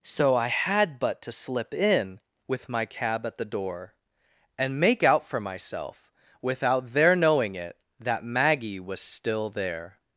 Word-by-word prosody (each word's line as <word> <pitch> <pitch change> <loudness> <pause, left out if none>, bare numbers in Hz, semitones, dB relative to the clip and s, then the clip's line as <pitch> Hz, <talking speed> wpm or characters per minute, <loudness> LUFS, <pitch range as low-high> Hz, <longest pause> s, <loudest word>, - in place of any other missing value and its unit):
"So 140 -4 +3
I 120 -1 +1
had 190 - +1
but - - -2
to 120 - -6
slip 120 0 -1
in, 110 - +1 0.3
with 130 -1 -5
my 115 -2 -1
cab 110 +2 -4
at 115 - -7
the - - -5
door, 95 -3 -7 0.6
and 135 +1 -2
make 230 +8 +4
out 155 - +6
for - - -5
myself, 95 -3 -5 0.3
without 130 -1 -1
their 165 +6 +7
knowing 155 - +3
it, 85 -1 -10 0.2
that - - -3
Maggie 120 -4 +1
was 95 0 -6
still 110 -1 -1
there. 95 -3 -6
120 Hz, 160 wpm, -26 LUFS, 100-135 Hz, 0.6 s, their